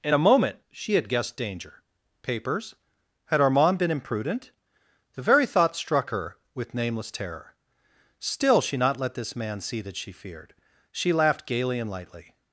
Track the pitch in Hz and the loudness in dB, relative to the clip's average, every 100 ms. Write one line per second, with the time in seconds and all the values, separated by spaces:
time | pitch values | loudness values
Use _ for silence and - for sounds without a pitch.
0 | 147 147 170 262 131 - _ - - 202 | 2 4 6 6 4 -4 _ -14 0 0
1 | 104 120 117 - 110 90 87 - _ _ | 2 -2 -2 -6 -6 -6 -12 -20 _ _
2 | _ _ - 117 131 170 - _ _ _ | _ _ -6 -4 -4 -6 -8 _ _ _
3 | _ _ _ 151 139 135 160 185 175 151 | _ _ _ 4 4 6 4 2 -2 -4
4 | - 107 120 233 - _ _ _ _ _ | -4 -4 -2 -6 -8 _ _ _ _ _
5 | _ - 135 277 269 190 165 - - 147 | _ -6 4 4 4 4 2 0 0 0
6 | - 104 82 - _ 127 120 120 117 113 | 0 -6 -6 -12 _ -10 -6 -4 -2 -4
7 | - - 95 82 - _ _ _ _ _ | -8 -10 -8 -10 -14 _ _ _ _ _
8 | _ _ - - 277 208 - 131 127 131 | _ _ -10 -2 4 4 2 0 0 0
9 | 127 - 113 120 110 104 - 117 98 90 | -4 -6 -8 -6 -6 -6 -6 -8 -8 -12
10 | - - 95 80 80 _ _ _ _ - | -12 -14 -14 -14 -18 _ _ _ _ -4
11 | 175 160 156 143 - 120 127 123 110 95 | 0 4 2 2 -2 -2 0 -2 -4 -8
12 | 87 85 - _ _ | -10 -18 -20 _ _